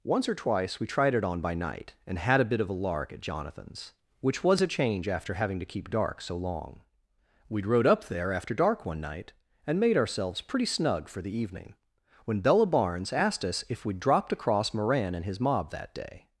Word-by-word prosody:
Once 255 +1 +1
or 230 - +1
twice 95 - -1
we 110 - -3
tried 140 +2 +3
it 115 -3 +2
on 90 -2 -1
by 85 0 -2
night, 85 -2 -6
and 95 - -5
had 130 +10 +5
a - - +3
bit 115 +1 0
of 110 -3 0
a - - -3
lark 90 -7 -3
at - - -15
Jonathan's, - - -9 0.3
which 135 +1 -1
was 190 +2 +6
a 190 - +5
change 115 - -1
after 95 +1 -3
having 95 -2 -2
to 85 - -7
keep - - -9
dark - - -1
so - - -7
long. 90 -2 -7 0.7
We'd 105 -2 -3
rode 120 +1 +4
up 215 +3 +6
there 85 +2 -3
after 90 - -4
dark - - +3
one 80 - -6
night, 75 0 -10 0.3
and 150 +5 +1
made 230 0 +5
ourselves 95 -4 0
pretty 265 -3 -1
snug 170 -8 0
for - - -9
the 100 +2 -7
evening, 110 -5 -7 0.5
when 105 -3 -1
Bella 215 - +7
Barnes 95 - +1
asked 210 - +1
us 90 - -2
if 120 -4 -7
we'd 100 -4 -3
dropped - - +3
across 105 +1 +1
Moran 110 -2 +1
and 85 0 -6
his 95 -2 -6
mob 125 - +1
that - - -10
day. - - -12
105 Hz, 220 wpm, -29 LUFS, 90-135 Hz, 0.7 s, Bella